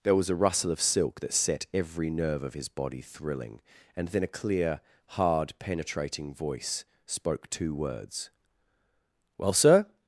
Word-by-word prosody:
There 100 - +6
was 95 -1 +2
a 90 - +2
rustle 90 -1 +3
of 80 - -3
silk - - +3
that - - -7
set - - +3
every 80 -3 -2
nerve 80 -3 -1
of 70 - -7
his - - -6
body 65 -2 -6
thrilling, 70 -2 -8 0.4
and 85 -1 -4
then 100 +1 0
a 95 - -4
clear 90 -8 0 0.3
hard 80 -3 +2
penetrating 75 0 -5
voice - - -4 0.2
spoke - - -4
two 80 -3 -3
words. 75 -2 -6 1.1
"Well, 95 0 0
sir?" 185 - +9
80 Hz, 155 wpm, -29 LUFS, 75-95 Hz, 1.1 s, sir